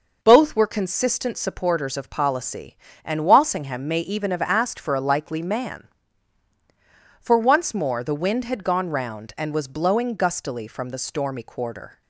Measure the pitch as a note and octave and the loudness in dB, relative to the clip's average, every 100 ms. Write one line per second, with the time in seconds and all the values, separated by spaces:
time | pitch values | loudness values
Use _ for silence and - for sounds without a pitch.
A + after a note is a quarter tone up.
0 | _ _ - B3+ D4+ A3 G#3+ G#3+ F#3 - | _ _ 8 8 8 2 0 0 -4 -2
1 | B3+ - B3 - - - F3+ E3 C#3 C#3 | -2 -2 -4 -4 -8 -4 -2 0 -2 -6
2 | - - C#3+ B2+ - G2+ C#2+ _ - - | -8 -2 0 0 -6 -10 -14 _ -20 -18
3 | - D#3 D#3 A#3 D4+ D#3+ C#3 B2+ C#3+ E3 | -6 -2 6 6 6 -4 -4 -6 -2 -2
4 | - G#3 G3 F3+ E3 G3+ A#3+ - - C3+ | -2 -4 -2 -2 0 0 0 -6 -2 -2
5 | C#3 C#3+ D3+ D#3+ E3+ A3 B3 D2 - _ | 0 0 -2 -6 -4 -4 -6 -12 -16 _
6 | _ _ _ _ _ _ _ _ _ _ | _ _ _ _ _ _ _ _ _ _
7 | _ _ - A#3 A3+ D4+ - G3+ C#3+ A#2+ | _ _ 0 2 4 2 2 -2 0 -2
8 | B2 D3 F#3 A#3+ A#3 A#3+ F#3 F3+ F3+ D3 | -2 -2 0 -2 -4 -4 -2 -2 0 -4
9 | B2 G#2+ G#2+ - D3+ D3+ C3+ C#3+ F3 G#3+ | -4 -8 -12 -8 -4 -4 -4 -2 0 2
10 | B3 G#3 F3+ - - A#2+ A2 - B2+ B2+ | -2 0 -2 -2 -6 -8 -8 -8 -8 -8
11 | - D3+ C#3 C3 - - A#2+ G#2 - - | -6 -4 -4 -4 -10 -6 -6 -6 -16 -20